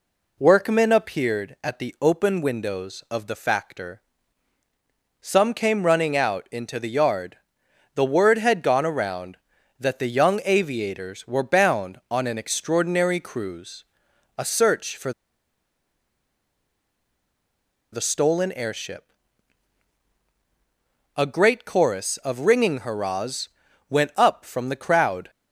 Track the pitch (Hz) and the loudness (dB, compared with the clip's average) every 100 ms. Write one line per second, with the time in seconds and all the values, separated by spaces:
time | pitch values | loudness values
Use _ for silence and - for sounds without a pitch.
0 | _ _ _ _ 139 196 196 220 220 226 | _ _ _ _ 6 6 4 2 4 4
1 | 220 160 123 107 101 - 147 - 123 - | 2 -4 -2 -2 -6 -10 -10 -8 -12 0
2 | 151 165 202 190 143 117 104 95 95 - | 0 2 0 0 -2 -4 -6 -6 -10 -14
3 | _ 117 107 107 - 104 - - 90 92 | _ -8 -6 -6 -2 -2 -4 -14 -14 -14
4 | _ _ _ _ _ _ _ _ _ _ | _ _ _ _ _ _ _ _ _ _
5 | _ _ - 190 220 226 220 214 175 165 | _ _ 0 2 2 0 -2 0 2 2
6 | 160 143 123 98 - 120 120 123 117 127 | 2 0 -2 -4 -8 -12 -8 -8 -4 0
7 | 151 98 90 _ _ _ _ _ _ - | 0 0 -8 _ _ _ _ _ _ -2
8 | 135 151 208 220 226 202 143 127 160 147 | 2 4 4 4 0 0 2 0 0 -2
9 | 101 90 90 92 _ _ _ _ 127 - | -4 -6 -10 -16 _ _ _ _ -6 -4
10 | 127 120 165 202 196 196 165 120 101 95 | -2 2 2 2 0 0 0 -4 -6 -8
11 | 95 95 - 127 127 185 196 117 92 92 | -12 -14 -6 -4 2 2 4 2 -4 -14
12 | _ 123 127 110 - - - 165 170 180 | _ -4 -2 -6 -6 -8 0 0 2 0
13 | 180 175 - 123 98 85 92 - _ _ | 0 -2 -6 -8 -8 -10 -16 -20 _ _
14 | _ _ _ - 135 - 226 147 - - | _ _ _ -10 -6 2 2 2 -4 -8
15 | 135 120 _ _ _ _ _ _ _ _ | -10 -10 _ _ _ _ _ _ _ _
16 | _ _ _ _ _ _ _ _ _ _ | _ _ _ _ _ _ _ _ _ _
17 | _ _ _ _ _ _ _ _ _ 113 | _ _ _ _ _ _ _ _ _ -6
18 | - - 147 170 190 127 113 110 - 85 | -6 0 0 2 -2 -4 -8 -8 -12 -14
19 | _ _ _ _ _ _ _ _ _ _ | _ _ _ _ _ _ _ _ _ _
20 | _ _ _ _ _ _ _ _ _ _ | _ _ _ _ _ _ _ _ _ _
21 | _ - 143 160 214 240 - 190 147 98 | _ -4 -2 4 4 4 -2 2 2 2
22 | - - 139 123 160 247 226 135 123 107 | -6 -6 -6 0 2 4 2 0 -6 -4
23 | 98 95 120 131 - _ _ _ _ 143 | -4 -4 -6 -8 -12 _ _ _ _ 0
24 | 147 - 226 - - 127 127 135 - 165 | 0 4 4 2 -10 -8 -6 -8 2 2
25 | 131 92 - _ _ | 2 -2 -12 _ _